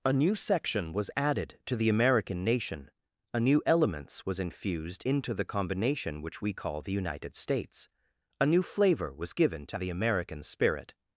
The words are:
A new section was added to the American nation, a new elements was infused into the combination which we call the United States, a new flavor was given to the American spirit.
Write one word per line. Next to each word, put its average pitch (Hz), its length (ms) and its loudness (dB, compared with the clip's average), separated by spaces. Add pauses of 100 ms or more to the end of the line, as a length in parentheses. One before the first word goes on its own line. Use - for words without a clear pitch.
A 131 80 4
new 143 220 4
section 101 600 0
was 98 220 -2
added 139 520 -2
to 131 80 0
the 110 120 2
American 107 560 2
nation, 98 460 -2 (460)
a 120 40 2
new 135 280 4
elements 113 580 0
was 95 140 -2
infused 87 680 -4
into 135 300 0
the 95 100 -2
combination 95 760 -2
which 80 180 -8
we 104 140 -2
call 76 280 -6
the 95 100 -6
United 82 420 -4
States, - 560 -4 (500)
a 139 60 4
new 170 160 6
flavor 160 500 2
was 78 220 -6
given 85 320 2
to - 120 -8
the 90 120 -2
American 87 540 -2
spirit. 78 500 0 (240)